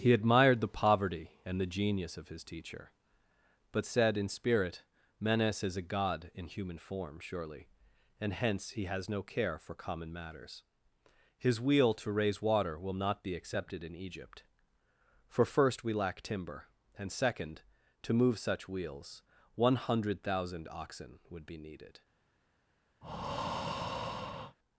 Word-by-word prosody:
He 125 -1 +8
admired 120 +2 +8
the 110 -2 -2
poverty 100 -6 +3
and 90 +1 -2
the 95 - 0
genius 95 -2 -1
of - - -13
his 80 +1 -11
teacher, 80 -1 -12 0.8
but - - 0
said 110 -3 +4
in 100 -1 -1
spirit, 100 -2 +1 0.4
"Menes 110 0 +2
is 95 -2 -2
a 90 -3 -5
god 90 -4 -1
in 90 -3 -10
human 85 +1 -8
form, 90 -5 -8
surely, 85 -4 -9 0.5
and 105 -2 -2
hence 105 -2 -1
he 105 -4 -5
has 95 +2 -4
no 100 -2 -2
care - - -2
for - - -13
common 80 0 -8
matters. 85 -2 -12 0.7
His 125 -3 +2
wheel 140 -3 +6
to 110 -1 -6
raise 105 -1 +1
water 100 -8 +2
will 95 +1 -5
not 100 +2 -1
be 95 -3 -4
accepted 85 - -6
in 80 +1 -10
Egypt, 90 -1 -12 0.9
for - - +4
first 135 -5 +3
we 115 -1 -1
lack 100 -3 -2
timber, 95 -6 -7 0.3
and - - -8
second 80 0 -1 0.4
to - - -4
move 120 -2 +5
such - - -3
wheels 90 -7 -8 0.3
one 125 +3 +5
hundred 110 -6 -1
thousand 90 -4 -3
oxen - - -12
would 85 -3 -14
be 80 0 -13
needed. 75 0 -17
95 Hz, 145 wpm, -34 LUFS, 85-110 Hz, 0.9 s, He